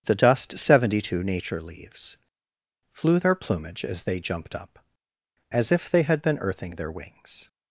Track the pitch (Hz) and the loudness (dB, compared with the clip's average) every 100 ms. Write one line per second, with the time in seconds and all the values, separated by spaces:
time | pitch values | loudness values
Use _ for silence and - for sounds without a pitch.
0 | - 101 123 131 - - - 139 117 104 | -2 4 4 4 -2 -2 6 6 6 0
1 | - 90 95 92 - 87 82 82 - - | -2 -4 -2 -4 -6 -10 -10 -18 -14 -8
2 | - - _ _ _ _ _ _ _ - | -8 -10 _ _ _ _ _ _ _ -2
3 | 160 175 185 185 - 87 78 92 - 90 | 2 4 2 0 -2 -4 -4 -10 -8 -6
4 | - 92 - 87 - - 95 _ _ _ | -4 -4 -4 -6 -6 -12 -12 _ _ _
5 | _ _ _ _ _ 120 113 175 - 175 | _ _ _ _ _ 0 2 2 2 2
6 | 156 156 160 147 98 - 90 82 78 82 | 2 0 0 -2 -4 -6 -10 -8 -8 -8
7 | - _ - - - _ _ | -14 _ -8 -8 -8 _ _